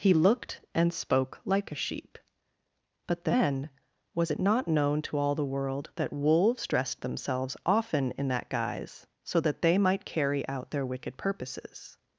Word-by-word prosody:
He 190 -3 +6
looked 195 +10 +3
and 170 +1 +3
spoke 130 -5 0
like 195 +1 +1
a - - -5
sheep; - - -5 0.9
but - - -2
then, 145 - +2 0.5
was 170 -1 +1
it 150 - -1
not 215 +7 +3
known 150 -2 +2
to 150 - -4
all 145 0 +2
the 150 - 0
world 135 +1 -3
that - - -2
wolves 165 - +3
dressed 130 0 -1
themselves 130 +1 -3
often 175 - +2
in 140 -1 -3
that 125 -1 -1
guise, - - -4 0.2
so 170 - +2
that 155 -2 -1
they 170 +2 +5
might 195 -1 +3
carry 140 -3 0
out 135 -2 -6
their 140 -3 -1
wicked 130 0 -6
purposes? 195 -10 -6
150 Hz, 165 wpm, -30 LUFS, 135-185 Hz, 0.9 s, He